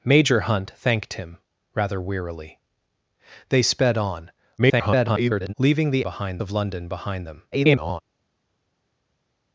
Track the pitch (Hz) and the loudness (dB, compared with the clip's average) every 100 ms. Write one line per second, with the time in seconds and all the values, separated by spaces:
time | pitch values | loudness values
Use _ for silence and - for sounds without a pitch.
0 | 123 147 147 117 98 104 98 - 127 113 | 6 4 6 2 2 -2 -2 -4 -2 -2
1 | - - 85 85 _ _ _ - 101 98 | -4 -12 -12 -16 _ _ _ -6 -4 -4
2 | 90 95 87 82 78 - _ _ _ _ | -4 -6 -6 -10 -14 -20 _ _ _ _
3 | _ _ _ - _ 131 120 - 127 110 | _ _ _ -20 _ 2 2 2 0 0
4 | 104 85 85 _ _ - 123 123 107 127 | -4 -6 -14 _ _ 2 4 4 2 2
5 | 110 110 120 104 95 104 135 151 156 131 | 2 0 2 0 -4 0 2 2 0 0
6 | 92 - 98 90 95 104 101 90 87 90 | -2 -4 -6 -4 -2 -2 -2 -4 -8 -8
7 | 101 92 82 78 _ 139 143 143 80 85 | -6 -6 -8 -14 _ 0 2 2 0 -8
8 | _ _ _ _ _ _ _ _ _ _ | _ _ _ _ _ _ _ _ _ _
9 | _ _ _ _ _ | _ _ _ _ _